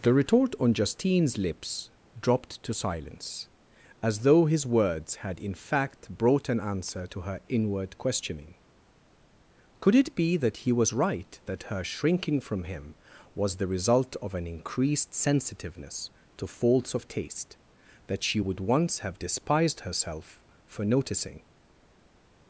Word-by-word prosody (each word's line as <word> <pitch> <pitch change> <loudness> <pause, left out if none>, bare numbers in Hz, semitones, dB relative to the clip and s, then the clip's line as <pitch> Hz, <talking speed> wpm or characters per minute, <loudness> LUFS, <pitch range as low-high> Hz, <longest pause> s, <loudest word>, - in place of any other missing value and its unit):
The 120 +1 +6
retort 230 - +5
on 120 -2 +5
Justine's 155 - +2
lips 90 -6 -4 0.3
dropped - - 0
to - - -4
silence, - - -6 0.5
as 110 -1 0
though 150 +6 +8
his 155 -2 +2
words 105 -10 +1
had 95 -5 -7
in 100 -2 -6
fact 135 - -2
brought 120 +10 +3
an 120 -2 +2
answer 95 -3 -5
to 100 - -10
her 95 0 -7
inward 100 -5 -1
questioning. 90 - -3 1.3
Could 195 - +6
it 280 +5 +5
be 170 +1 +2
that 115 -8 0
he 125 - 0
was 120 -2 +4
right - - -1
that - - -7
her 95 - -5
shrinking 155 - +1
from 105 -6 -5
him 80 -5 -11 0.4
was 100 -2 -1
the 100 -2 -2
result 120 +8 +2
of 100 -1 -7
an 85 -2 -5
increased 130 - -1
sensitiveness 145 -2 -2 0.3
to - - -6
faults 125 +1 +2
of - - -4
taste - - -7 0.5
that - - -4
she 105 - +2
would 95 -3 -2
once 155 - +2
have 100 -2 -7
despised 150 - +1
herself 85 -3 -4 0.2
for 105 - -8
noticing? 125 +6 0
110 Hz, 145 wpm, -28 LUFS, 95-140 Hz, 1.3 s, though